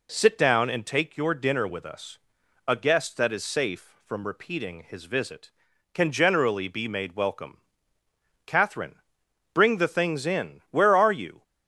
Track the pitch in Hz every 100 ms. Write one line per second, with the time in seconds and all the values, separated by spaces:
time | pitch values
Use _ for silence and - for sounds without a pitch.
0 | _ - 214 214 143 117 123 123 104 139
1 | 160 - 156 151 131 135 101 85 78 -
2 | - - _ _ _ _ - 123 143 160
3 | - - 117 107 - 151 123 87 - _
4 | _ 107 101 95 - 175 98 82 80 92
5 | 85 127 120 78 - _ _ _ _ -
6 | 165 120 170 180 123 101 95 110 113 101
7 | 95 95 98 - 69 - _ _ _ _
8 | _ _ _ _ - 165 208 - 76 _
9 | _ _ _ _ _ 165 220 214 170 -
10 | 175 151 143 185 87 71 _ 143 208 190
11 | 214 175 82 - _ _